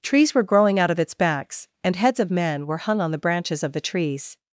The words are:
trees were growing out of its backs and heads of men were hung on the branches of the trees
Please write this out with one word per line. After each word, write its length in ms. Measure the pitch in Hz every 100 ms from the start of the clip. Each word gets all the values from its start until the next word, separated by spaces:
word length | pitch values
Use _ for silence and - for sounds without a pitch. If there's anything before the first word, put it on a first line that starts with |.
trees 300 | - 277 302
were 100 | 262
growing 360 | 202 202 208 196
out 120 | 175
of 80 | 170
its 140 | 160
backs 540 | - 175 147 - - - _
and 120 | 185
heads 240 | 180 240 254
of 120 | 185
men 340 | 180 170 143
were 120 | 147 160
hung 220 | - 214
on 120 | 165
the 60 | 156
branches 460 | 175 175 170 151
of 100 | 147
the 80 | 151
trees 560 | - 185 156 139 - - _ _